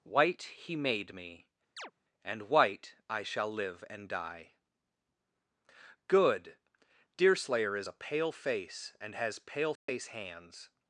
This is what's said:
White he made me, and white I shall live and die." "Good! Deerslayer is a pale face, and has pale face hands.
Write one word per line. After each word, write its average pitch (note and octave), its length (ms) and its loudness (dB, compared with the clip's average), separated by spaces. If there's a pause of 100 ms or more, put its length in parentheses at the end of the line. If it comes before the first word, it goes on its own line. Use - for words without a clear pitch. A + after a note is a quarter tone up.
White C#3 400 4
he - 320 -8
made A2 400 -2
me, F2 360 -16 (760)
and G#2 240 -6
white A#2 480 4 (140)
I G#2+ 140 -2
shall G#2+ 300 -2
live F#2+ 360 -4
and G#2 180 -12
die." E2+ 460 -8 (1500)
"Good! A#2 500 4 (600)
Deerslayer B2+ 580 4
is G2 140 -4
a - 120 -12
pale D#3 340 -2
face, - 680 -4
and G#2+ 140 -10
has A2 240 -4
pale D#3 340 -4
face - 360 -6
hands. F2 600 -14 (220)